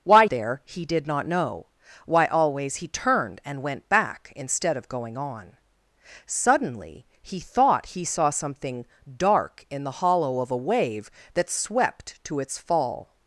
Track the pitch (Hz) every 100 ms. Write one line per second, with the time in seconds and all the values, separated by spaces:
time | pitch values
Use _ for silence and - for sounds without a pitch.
0 | - 214 220 123 110 135 - 185 160 165
1 | 147 143 147 180 143 90 - _ - -
2 | - 165 156 160 156 139 139 - 175 -
3 | 254 254 113 85 139 143 143 131 _ 208
4 | 143 - - - 131 - 175 135 - 127
5 | 117 120 143 113 101 _ _ _ _ _
6 | - - - - 240 285 196 117 80 95
7 | _ _ - 185 - - 269 139 - 185
8 | 165 - 151 - 147 139 139 123 120 _
9 | - 127 190 196 82 - - 139 143 -
10 | 180 180 143 127 127 123 139 240 143 107
11 | 104 - - 175 175 - - 226 175 -
12 | - - - 143 135 - - 165 123 -
13 | - _